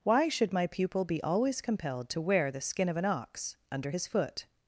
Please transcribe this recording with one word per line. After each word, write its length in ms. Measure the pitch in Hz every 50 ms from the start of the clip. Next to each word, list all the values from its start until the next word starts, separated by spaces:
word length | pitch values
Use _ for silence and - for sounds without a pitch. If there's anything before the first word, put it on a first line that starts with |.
| _
Why 260 | 202 226 262 320 330
should 220 | - - 226 190
my 140 | 190 180 180
pupil 400 | 170 - - 185 185 - 190 190
be 160 | 175 170 156
always 400 | - - 170 208 254 269 262 -
compelled 480 | - - 220 - - 147 127 123 120 -
to 120 | - 165
wear 300 | 160 180 202 180 147 139
the 80 | 135 135
skin 300 | - - - - 185 180
of 80 | 160
an 80 | 165 180
ox 500 | 202 185 127 110 _ - - - - - _ _ _
under 200 | 139 139 131 139
his 180 | 147 180 -
foot? 400 | - - 208 147 - - - - _ _ _ _